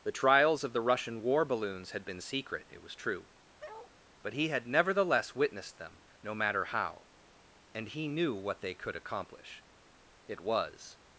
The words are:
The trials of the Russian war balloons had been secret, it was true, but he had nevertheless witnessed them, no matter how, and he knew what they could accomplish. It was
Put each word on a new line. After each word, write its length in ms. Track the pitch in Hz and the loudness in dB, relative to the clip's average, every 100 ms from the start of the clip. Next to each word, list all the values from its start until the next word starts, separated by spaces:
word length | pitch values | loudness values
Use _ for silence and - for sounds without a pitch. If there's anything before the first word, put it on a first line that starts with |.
The 80 | 107 | -4
trials 520 | - 135 139 151 151 | 2 6 8 8 4
of 100 | 135 | 0
the 80 | 120 | 2
Russian 400 | 117 123 - 117 | 4 2 2 -4
war 240 | 113 143 | 2 2
balloons 460 | 151 120 104 92 92 | 4 0 0 -4 -8
had 120 | 104 | -8
been 200 | 98 90 | -8 -10
secret, 440 | - 135 - 80 - | -6 -6 -4 -8 -10
it 120 | 90 | -18
was 140 | - - | -16 -6
true, 320 | 120 90 - - - - 605 440 - - - - | -4 -4 -8 -20 -20 -18 -14 -14 -16 -20 -20 -10
but 100 | 104 | -6
he 160 | 123 156 | -2 0
had 180 | 135 117 | 0 2
nevertheless 720 | 143 175 190 185 127 - 123 | 2 4 2 4 2 2 0
witnessed 420 | 143 101 - - | 0 0 -12 -14
them, 240 | 82 - - - | -16 -16 -20 -12
no 120 | 104 | -8
matter 320 | 107 107 101 92 | -2 0 0 -2
how, 380 | 113 90 82 - - - - - - - | -2 -2 -6 -20 -20 -20 -20 -20 -20 -12
and 160 | 110 107 | -10 -8
he 180 | 147 156 | -6 -4
knew 260 | 151 170 | 0 0
what 280 | 101 98 95 | 0 -4 -4
they 120 | 95 | -4
could 220 | 90 113 87 | -4 -6 -6
accomplish. 720 | - 107 92 - - - - - - - - - - | -6 -6 -6 -12 -18 -18 -20 -20 -20 -20 -20 -20 -12
It 120 | 107 | -6
was 560 | 90 110 80 - - - - | 0 0 0 -8 -20 -20 -20